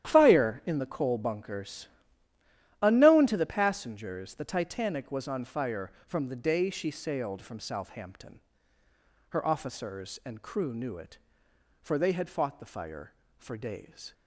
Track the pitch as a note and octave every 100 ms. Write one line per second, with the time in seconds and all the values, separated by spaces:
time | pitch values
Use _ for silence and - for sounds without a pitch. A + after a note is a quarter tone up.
0 | - D#4 D4 E3+ A2+ A#2 - D3+ C3 -
1 | C3+ A#2+ A2+ G#2+ - G2+ G2 - - _
2 | _ _ _ _ _ _ _ _ G#3 A#3
3 | D4+ D#4+ C#4 G3+ D#3+ G#3 G3+ F#3+ B2 G#2
4 | G#2+ F#2 F#2+ - - F#3 E3+ - A3 D3
5 | - C3+ C3+ C3 A#2+ D3+ C3 G#2+ F#2+ -
6 | _ E3+ C3 B2+ D#3 E3 F#3+ - D#3 -
7 | - C#3 A2 F#2+ G2 A2+ - G#2+ F#2 -
8 | F#2 - - - _ _ _ _ _ _
9 | _ _ _ E3 D#3 D#3 C3+ - A2 F#2+
10 | F#2 - C3 A2 - G#3+ D#3 A2+ B2 F2
11 | - - _ _ _ _ _ _ - D3
12 | F3+ F3+ F3 - C#3+ - - G#2 E2 D2+
13 | D2+ _ _ _ - A2+ A2+ G2+ - -
14 | - _